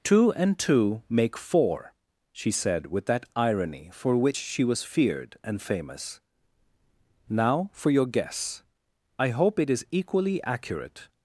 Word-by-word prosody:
"Two 215 +2 +7
and 185 +3 +1
two 110 -9 +3
make 115 0 +2
four," - - +1 0.4
she - - -3
said - - 0
with 100 - -4
that 120 0 0
irony 90 - -1
for 125 +3 +1
which 135 +2 +2
she 135 - -1
was 120 -2 +1
feared - - -1
and 105 -2 -5
famous. 95 -8 -6 1.1
"Now 120 - +1
for 150 - 0
your 140 -2 +5
guess. 125 - -3 0.6
I 130 0 +2
hope 180 - +2
it 155 -4 +2
is 125 -2 0
equally 185 +1 0
accurate." 125 -1 -6
125 Hz, 145 wpm, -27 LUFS, 115-170 Hz, 1.1 s, Two